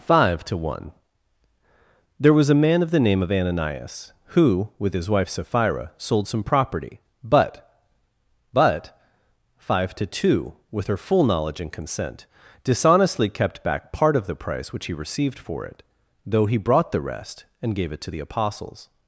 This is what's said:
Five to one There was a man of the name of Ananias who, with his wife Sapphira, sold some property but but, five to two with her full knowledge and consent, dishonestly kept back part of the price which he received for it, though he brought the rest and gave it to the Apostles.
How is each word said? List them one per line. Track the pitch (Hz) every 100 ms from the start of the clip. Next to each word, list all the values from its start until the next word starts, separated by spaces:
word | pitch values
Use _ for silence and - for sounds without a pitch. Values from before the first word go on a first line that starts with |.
Five | - 165 107 85
to | - 90
one | 80 50 - _ _ _ _ _ _ _ _ _ _ _ _ _
There | 139
was | 151 143
a |
man | 147 151 170
of | 165
the | 165
name | 113 95
of | 90
Ananias | 98 90 87 78 67 60 - - _ _
who, | 175 151 90 107 _
with | 98
his | 92 87
wife | 101 90
Sapphira, | - - 120 110 67 58
sold | _ - 110 104
some | 113
property | 104 143 127 82 - - _ _
but | 113 147 95 - _ _ _ _ _ _ _ _ _
but, | 127 147 80 - _ _ _ _ _ _ _
five | - 98 92 -
to | 101
two | - 196 107 60 - _
with | 104 95
her | 98
full | - 190
knowledge | 131 85 78 76
and | 80
consent, | - 76 - 78 60 - _ - _
dishonestly | - 120 160 180 190 - 104
kept | - 98 -
back | - 73 _
part | - 156 147
of | 98
the |
price | 78 - 67 -
which | - -
he |
received | 76 76 - 139 -
for | - 69 50
it, | - _ _ _ _ -
though | 110 107
he | 117
brought | 107 139 165
the | 87
rest | 67 57 - - - _
and | 117 98
gave | 85
it | 76
to | -
the | 80
Apostles. | 73 - 107 - 92 - - _